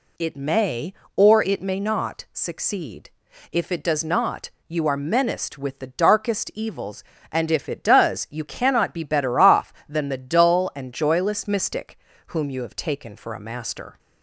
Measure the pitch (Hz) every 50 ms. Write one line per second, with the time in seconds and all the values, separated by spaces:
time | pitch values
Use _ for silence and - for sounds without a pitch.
0 | _ _ _ _ 165 160 - 139 139 147 165 220 220 170 123 117 135 185 - -
1 | - _ _ - 196 208 220 220 - 190 202 - 175 196 185 196 202 214 220 185
2 | 123 110 - - - _ _ - - - 165 - - - 214 190 165 120 90 -
3 | - - _ _ _ _ _ - - - - 170 165 - 185 156 - 175 156 147
4 | 151 156 170 220 247 175 113 - - - _ _ _ _ 160 170 156 151 139 139
5 | 139 156 208 254 277 220 113 - - - - 143 135 139 - _ - 131 _ -
6 | 170 170 214 214 - - 214 - - - _ 214 220 220 165 131 107 104 104 -
7 | - _ _ _ - - - 165 165 156 160 151 - - 117 92 _ - 240 269
8 | 196 123 95 - - _ 143 156 147 - - - 247 262 269 240 196 143 _ 170
9 | 156 143 151 147 135 127 120 139 185 202 160 95 - - - - - - 147 156
10 | 143 139 139 131 131 123 160 170 170 170 175 180 185 - _ 139 131 127 120 -
11 | 156 147 160 175 185 208 208 - - - 202 190 - - - - - - - _
12 | _ _ _ - _ - - 160 147 143 131 127 123 117 - - - 165 143 -
13 | - 117 104 107 - 117 110 107 101 110 117 123 113 - - - - - - _
14 | _ _ _ _